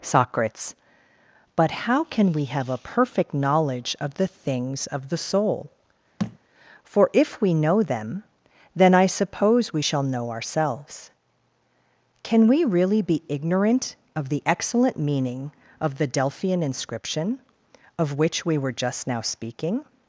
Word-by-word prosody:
SOCRATES: - - 0 0.8
But 165 -2 +4
how 255 +7 0
can 215 - +2
we 150 -3 -1
have 135 -1 -4
a 130 -1 -3
perfect 235 - 0
knowledge 140 -3 0
of 145 -1 -6
the 190 - +1
things 135 -7 -5
of 135 -1 -8
the 170 - -2
soul? 200 +5 -1 1.1
For - - +4
if 285 -4 +2
we 190 -4 +3
know 160 +7 +3
them, 125 - -4 0.5
then 185 +1 +8
I 185 +1 +7
suppose 205 +4 +2
we 155 - 0
shall 145 -1 +1
know 125 -3 -3
ourselves. 145 +6 -4 1.1
Can 225 -1 +5
we 290 +8 +5
really 200 - +3
be 170 -3 -1
ignorant 185 - +1 0.2
of 155 -4 -5
the 145 -1 -3
excellent 240 +9 +2
meaning 140 -1 -3 0.3
of 155 -4 -3
the 155 - +1
Delphian 145 +8 -1
inscription, 155 - -4 0.6
of 150 -4 -1
which 160 +2 +1
we 160 -3 +1
were 135 -2 -3
just 125 +2 -4
now 120 -3 -3
speaking? 155 - -4
155 Hz, 140 wpm, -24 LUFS, 135-195 Hz, 1.1 s, then